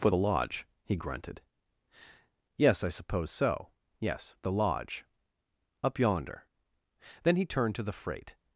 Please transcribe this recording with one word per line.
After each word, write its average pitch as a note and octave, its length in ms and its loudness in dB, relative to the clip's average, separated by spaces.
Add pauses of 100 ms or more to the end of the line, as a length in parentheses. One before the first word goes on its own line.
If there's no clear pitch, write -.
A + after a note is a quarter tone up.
"For - 80 6
the F2+ 180 6
Lodge?" D#2 400 0 (200)
he G#2 100 0
grunted. C#2 460 -6 (1120)
"Yes C3 300 4
I F2+ 40 0
suppose E2+ 420 -4
so. - 400 -2 (280)
Yes, - 440 -6
the F#2+ 100 -2
Lodge." F#2 540 -2 (760)
"Up C3 160 -2
yonder." G2 500 0 (760)
Then F3 140 4
he F#3+ 100 0
turned A2+ 300 0
to A#2 60 -6
the G#2 100 -4
freight. - 420 -8 (220)